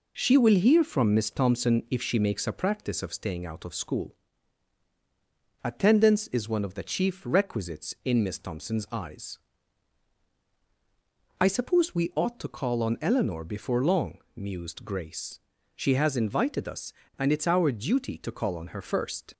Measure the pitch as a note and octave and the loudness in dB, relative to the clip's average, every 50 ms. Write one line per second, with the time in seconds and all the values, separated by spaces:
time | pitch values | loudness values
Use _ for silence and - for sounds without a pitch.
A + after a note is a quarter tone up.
0 | _ _ _ - - - B3+ C#4+ A#3+ A3 G#3 F3+ F3 A#3+ D4+ E4+ D#4 - - D3+ | _ _ _ -8 2 4 4 6 8 6 6 6 6 6 6 6 4 2 2 2
1 | B2 G#2 G#2 A2 G#2 - _ - C3 B2 B2 - - A#2+ A#2 A2+ - _ C3 A#2+ | 4 4 4 2 2 0 _ 0 2 2 2 2 2 2 2 2 0 _ -4 -4
2 | - - - A2 G#2 G#2 G2+ - - A2 - - - G3 G#3 - _ - F#2+ - | -2 -2 0 2 2 2 0 -2 -4 -6 -4 -2 -2 -2 -2 -2 _ -6 -4 -4
3 | - F2 - - - G#2+ F2+ F2 F2+ E2+ D#2+ E2 - F2 - - - - C#3 A2 | -6 -8 -10 -6 -6 -4 -4 -4 -6 -8 -8 -8 -10 -10 -8 -8 -6 -4 -4 -4
4 | E2 - - _ _ _ _ _ _ _ _ _ _ _ _ _ _ _ _ _ | -4 -6 -12 _ _ _ _ _ _ _ _ _ _ _ _ _ _ _ _ _
5 | _ _ _ _ _ _ _ _ _ _ _ _ - - - _ - G#3 A3 G#3+ | _ _ _ _ _ _ _ _ _ _ _ _ -6 -6 -2 _ 4 6 6 8
6 | G#3+ A3 G#3+ G#3 - - - A#2+ G#2 G#2+ A2 G#2+ G2+ F#2+ G2 - - - - - | 6 6 4 4 0 -2 -2 -2 -2 0 -2 -2 -2 -4 -6 -8 -8 -6 -2 0
7 | F#3 F#3+ F#3 - - B2 C3+ F#3 G3+ - - A2 F2+ E2+ D#2+ - - - - _ | 0 0 -2 -4 -4 2 2 2 2 0 -4 -6 -4 -4 -8 -10 -10 -14 -14 _
8 | _ C3 B2 A#2+ G#2 F#2+ F2+ - - F#2+ E2 D#2+ - - A2 A2 G2+ _ A#2+ A2 | _ 2 2 2 2 2 -2 -6 -8 -8 -8 -8 -6 -4 -4 -4 -4 _ -6 -6
9 | F2+ D#2 D#2 G#2 - - - _ _ _ _ _ _ _ _ _ _ _ _ _ | -6 -8 -10 -14 -14 -16 -16 _ _ _ _ _ _ _ _ _ _ _ _ _
10 | _ _ _ _ _ _ _ _ _ _ _ _ _ _ _ _ _ _ _ _ | _ _ _ _ _ _ _ _ _ _ _ _ _ _ _ _ _ _ _ _
11 | _ _ _ _ _ _ _ _ G3 G3 G3 - B3 - F4+ F4 D#4+ - - E3+ | _ _ _ _ _ _ _ _ 2 2 2 0 0 2 2 2 2 2 0 0
12 | E3+ - - D3+ F3+ B3 - _ - - - - C3+ B2 B2 A#2 A2+ A2+ A#2 - | 0 0 0 0 -2 -2 -4 _ -10 -10 -6 -4 -2 0 0 2 2 0 0 0
13 | D3 E3+ A#3+ C#4 F#3+ A2 E2+ D#2+ E2 E2+ G#2+ G2 - - A#2+ B2 C3 D#3+ F#3+ F3 | 0 0 2 2 2 0 -2 -4 -6 -6 -8 -6 -2 -2 0 2 2 2 2 2
14 | A2+ D#2+ E2+ - _ _ _ - G2 G2+ G2 F2+ E2+ E2 - - - - G2 F#2 | 0 -2 -6 -14 _ _ _ -8 -6 -6 -4 -6 -6 -8 -10 -12 -8 -6 -6 -6
15 | E2 D#2+ - - - - - - _ _ _ _ _ _ _ - - D3 C3 C3 | -6 -8 -10 -12 -12 -12 -14 -16 _ _ _ _ _ _ _ -4 0 2 2 2
16 | D3+ D#3 B2+ B2+ A2+ G#2 A2+ C#3+ A3+ D4 - - - - D#2 - - - _ _ | 2 0 0 0 -2 0 0 -2 -2 0 -2 -6 -6 -6 -10 -10 -12 -14 _ _
17 | _ _ _ - C3+ C#3 D3+ D3+ - F3 F3 F#3 F3 D3+ A#2+ G#2 G#2 C#3+ A#3+ - | _ _ _ -2 0 0 0 0 2 2 2 4 2 2 0 -2 -2 0 0 0
18 | - - F2 D#2+ - - - - A#2+ G2+ F2+ E2 E2+ F2 - G2+ - - - G3 | 0 -4 -10 -6 -8 -10 -6 -2 -4 -2 -2 -4 -8 -8 -10 -10 -6 -2 -2 -2
19 | - - - - _ - - | -2 -4 -8 -12 _ -16 -20